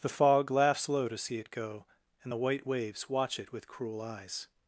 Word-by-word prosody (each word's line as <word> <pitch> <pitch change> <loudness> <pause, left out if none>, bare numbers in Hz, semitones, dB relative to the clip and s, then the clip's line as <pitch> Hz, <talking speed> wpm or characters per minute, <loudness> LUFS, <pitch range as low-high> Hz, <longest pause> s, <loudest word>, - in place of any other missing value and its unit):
The - - -1
fog 140 -1 +6
laughs 140 +2 +4
low 140 -4 +2
to 115 -1 -7
see 120 - -3
it 110 - -10
go, 110 -3 -8 0.4
And 125 - -7
the 120 - -3
white 135 +3 0
waves 120 -5 -3
watch 130 -1 0
it - - -10
with - - -11
cruel 110 -3 -7
eyes. 105 -5 -8
125 Hz, 220 wpm, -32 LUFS, 110-140 Hz, 0.4 s, fog